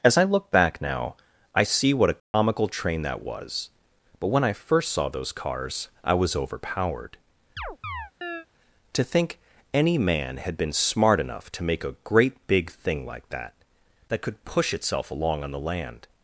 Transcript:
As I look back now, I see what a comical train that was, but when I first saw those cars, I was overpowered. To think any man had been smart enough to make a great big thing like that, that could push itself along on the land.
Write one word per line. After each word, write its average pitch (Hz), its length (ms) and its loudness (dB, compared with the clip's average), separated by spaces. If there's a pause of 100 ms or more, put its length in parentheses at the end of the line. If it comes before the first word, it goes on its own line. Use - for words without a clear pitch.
As 123 140 6
I 175 60 6
look 196 260 0
back 87 320 4
now, 64 340 -4 (380)
I 104 100 2
see 135 300 2
what 110 160 6
a 80 60 0
comical 107 520 0
train 82 360 -4
that 67 180 -4
was, 55 480 -8 (500)
but 92 80 -2
when 135 160 2
I 110 100 0
first - 380 0
saw 71 180 0
those 65 220 -6
cars, - 580 -6 (140)
I 90 120 2
was 90 200 2
overpowered. 69 840 -4 (1800)
To 127 100 0
think - 360 -2 (340)
any 160 240 2
man 73 400 0
had 80 200 -8
been 78 160 -2
smart 107 480 4
enough 92 300 -8
to - 120 -8
make 82 220 0
a 69 180 -6
great 120 440 4
big 92 240 2
thing 73 340 -4
like 60 240 -14
that, 62 240 -10 (560)
that 110 120 -2
could - 220 -8
push - 300 -2
itself - 360 -4
along 76 340 -2
on 71 80 -8
the 69 80 -6
land. 71 500 -6 (140)